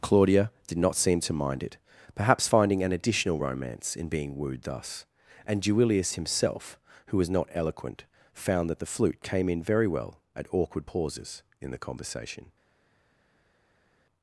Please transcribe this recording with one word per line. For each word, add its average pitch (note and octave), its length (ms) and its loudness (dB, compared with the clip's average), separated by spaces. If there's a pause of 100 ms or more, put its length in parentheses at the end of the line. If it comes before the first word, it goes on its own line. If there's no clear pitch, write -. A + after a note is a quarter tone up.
Claudia G2 500 6 (160)
did E2 100 -4
not F2+ 180 2
seem F2+ 260 4
to - 120 -4
mind C#2 300 -2
it, - 140 -12 (380)
perhaps A2 320 4
finding G2+ 380 4
an F#2 100 0
additional F2 480 0
romance C2 580 -6
in E2 120 -6
being C#2+ 280 -4
wooed C2+ 260 -6
thus; - 440 -10 (400)
and G#2 160 -2
Duilius G#2 540 4
himself, - 640 -4 (280)
who G#2 100 -2
was F2 140 2
not F2+ 200 0
eloquent, D#2+ 540 -4 (300)
found F2 340 0
that D#2+ 100 -4
the - 140 -8
flute G2+ 300 0
came F#2 260 0
in E2+ 140 -2
very A2 240 2
well C2+ 340 -4 (160)
at - 160 -10
awkward E2 340 -2
pauses - 600 -8 (160)
in C2+ 100 -10
the B1+ 80 -10
conversation. - 720 -12 (1700)